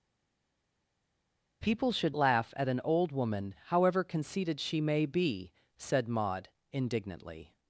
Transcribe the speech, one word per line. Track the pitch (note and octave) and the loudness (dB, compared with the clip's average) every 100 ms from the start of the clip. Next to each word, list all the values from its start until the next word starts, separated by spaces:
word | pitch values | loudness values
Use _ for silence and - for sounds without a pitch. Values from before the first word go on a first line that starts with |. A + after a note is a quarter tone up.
| _ _ _ _ _ _ _ _ _ _ _ _ _ _ _ _ | _ _ _ _ _ _ _ _ _ _ _ _ _ _ _ _
"People | G3+ A3+ B3+ | -2 2 0
should | - E3 | 2 0
laugh | D3 C3+ A#2+ - - | 4 4 4 0 -4
at | C3 | 0
an | B2+ | 0
old | C#3 E3 F3 | 2 2 2
woman, | C#3 A#2 G#2 G2 - - | 0 -2 -2 -6 -10 -2
however | F3 F#3 F3+ | 2 4 2
conceited | F3+ D#3+ D3 G3 E3+ D3 | -2 -4 -4 -4 -2 -4
she | - D#3 | -2 -2
may | D3+ D3+ | 0 0
be," | D3+ F3 F3 G2 F2 _ _ _ | 2 2 0 -2 -8 _ _ _
said | - C#3 A#2 | 0 0 2
Maud, | A#2 G#2 F#2+ - _ _ | 0 0 -2 -8 _ _
indignantly. | C#3 B2 A#2 G2 E2+ E2 D#2+ D#2+ _ | -4 -2 -2 -4 -10 -12 -12 -14 _